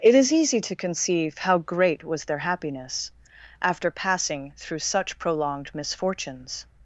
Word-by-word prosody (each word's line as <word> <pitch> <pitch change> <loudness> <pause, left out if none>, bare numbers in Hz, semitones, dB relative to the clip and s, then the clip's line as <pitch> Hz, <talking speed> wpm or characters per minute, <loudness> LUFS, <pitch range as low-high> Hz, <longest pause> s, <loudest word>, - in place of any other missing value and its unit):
It 225 +3 +10
is 270 +2 +8
easy 295 -8 +5
to 190 -1 -4
conceive 170 -4 0
how 185 -1 +4
great 175 -1 +2
was 160 -3 -4
their 150 -1 -2
happiness 150 - -3 0.5
after 180 -1 +1
passing 155 -7 -1
through 160 -2 -7
such 190 +4 0
prolonged 145 -4 -2
misfortunes. 140 - -4
170 Hz, 140 wpm, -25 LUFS, 145-185 Hz, 0.5 s, It